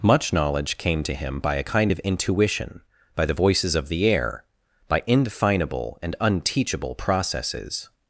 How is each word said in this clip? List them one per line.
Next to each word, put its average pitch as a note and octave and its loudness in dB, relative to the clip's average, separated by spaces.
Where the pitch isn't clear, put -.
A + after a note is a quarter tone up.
Much A2+ 4
knowledge D2 0
came D#2+ 0
to D2 -4
him C#2 -6
by C#2+ -2
a C#2+ -4
kind G#2+ 0
of F#2+ 0
intuition, G2 0
by D#2+ 2
the D2+ 0
voices F2+ 2
of C#2+ 0
the E2+ 0
air, D2 0
by D#2+ 2
indefinable G2 0
and E2+ -4
unteachable F#2 0
processes. - -4